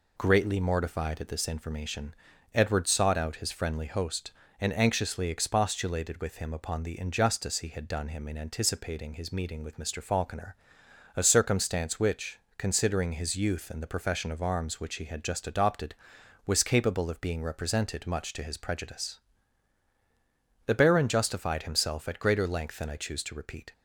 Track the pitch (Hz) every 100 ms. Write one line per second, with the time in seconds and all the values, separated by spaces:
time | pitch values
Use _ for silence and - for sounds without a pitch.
0 | _ - 95 98 104 98 90 90 85 -
1 | 80 80 80 78 - 80 80 76 76 -
2 | 73 - - - _ 117 104 101 87 -
3 | 98 87 80 - 78 - 85 78 78 98
4 | 85 - - _ - - 98 82 113 -
5 | 104 - 87 80 - 110 107 - 92 82
6 | 80 80 80 - 80 80 - 82 82 85
7 | 90 85 113 - - - 80 - 78 78
8 | 73 78 73 76 78 - 110 - - 80
9 | 76 76 82 95 87 78 78 - 76 -
10 | - 95 87 82 85 - _ - - -
11 | - - 87 120 - 95 - 87 82 -
12 | 107 - - - _ - 98 - 110 98
13 | 87 80 85 92 104 90 - 80 80 90
14 | - 87 82 80 90 90 80 - 82 -
15 | 80 78 85 85 - 98 101 - 76 -
16 | - - - - - 95 - 123 113 95
17 | 85 80 90 82 80 - 85 110 107 78
18 | - 85 - - 78 - - 87 - -
19 | - - _ _ _ _ _ _ _ _
20 | _ _ _ _ _ _ - 113 151 170
21 | 131 113 - 92 85 80 - 76 - 78
22 | - - 107 104 90 87 78 - 76 73
23 | - 73 - 73 - 80 - _